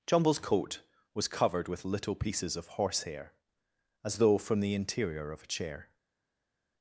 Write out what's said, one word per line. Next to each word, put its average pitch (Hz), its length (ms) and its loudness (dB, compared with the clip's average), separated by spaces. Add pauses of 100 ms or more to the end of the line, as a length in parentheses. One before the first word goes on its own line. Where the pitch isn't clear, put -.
Jumble's 160 320 4
coat - 420 0 (320)
was 104 140 -2
covered 90 400 0
with 90 180 -6
little 98 300 -2
pieces 95 400 -4
of 85 120 -8
horsehair, 82 680 -4 (720)
as 98 140 -4
though 107 200 8
from 104 220 0
the 101 140 0
interior 87 580 -4
of 78 120 -12
a - 40 -20
chair. 76 440 -8 (880)